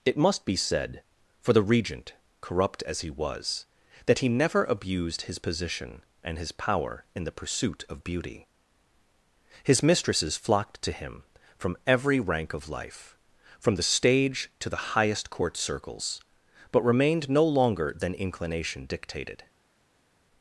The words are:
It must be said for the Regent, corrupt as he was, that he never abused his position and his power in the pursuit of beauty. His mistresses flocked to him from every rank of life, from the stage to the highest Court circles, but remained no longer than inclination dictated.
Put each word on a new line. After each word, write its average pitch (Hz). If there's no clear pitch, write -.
It -
must 180
be 101
said 71
for -
the 110
Regent, 101
corrupt 90
as -
he 82
was, 67
that 120
he 131
never 156
abused 92
his -
position 82
and 82
his 82
power 76
in 90
the 78
pursuit -
of 73
beauty. 85
His 135
mistresses 110
flocked -
to 87
him -
from 90
every 131
rank 80
of 76
life, 62
from 110
the 85
stage 135
to -
the -
highest 107
Court -
circles, -
but 120
remained 139
no 147
longer 120
than 90
inclination 82
dictated. -